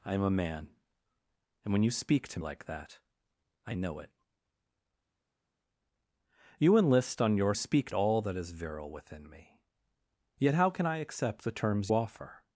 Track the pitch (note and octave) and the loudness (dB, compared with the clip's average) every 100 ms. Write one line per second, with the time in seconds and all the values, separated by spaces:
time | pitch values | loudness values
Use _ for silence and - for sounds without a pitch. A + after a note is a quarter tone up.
0 | - G2 G2 F#2+ E2+ D#2+ D#2 _ _ _ | -2 0 2 0 -2 -6 -10 _ _ _
1 | _ _ _ _ _ _ G#2 G2+ A2 A#2 | _ _ _ _ _ _ -2 2 2 0
2 | - C#3+ - - D2+ C#2+ - D#2 C#2+ - | 0 0 0 -8 -8 -10 -10 -10 -12 -20
3 | _ _ _ _ _ _ - G2 F#2 D2+ | _ _ _ _ _ _ -8 -6 -4 -6
4 | D2+ _ _ _ _ _ _ _ _ _ | -14 _ _ _ _ _ _ _ _ _
5 | _ _ _ _ _ _ _ _ _ _ | _ _ _ _ _ _ _ _ _ _
6 | _ _ _ _ - _ D3+ A3 E3+ B2+ | _ _ _ _ -20 _ 6 6 6 4
7 | - - A2+ G2+ G2 G#2 - D3 - F#2+ | 2 0 2 4 2 0 0 0 0 -2
8 | G#2 A2 G#2 F#2 F2 E2 E2 D2+ D2 D2+ | 0 0 -2 -6 -8 -8 -8 -8 -10 -14
9 | - D#2 D2+ - - _ _ _ _ _ | -14 -18 -18 -20 -20 _ _ _ _ _
10 | _ _ _ _ C#3 D#3 F#3 F3+ E3+ D#3+ | _ _ _ _ 0 2 0 0 -4 -4
11 | D3 - B2 G#2+ A#2 - A2 G#2 G2+ A2 | -8 -4 -4 -2 -8 -2 0 0 2 0
12 | A2+ - - - _ | 0 -10 -18 -18 _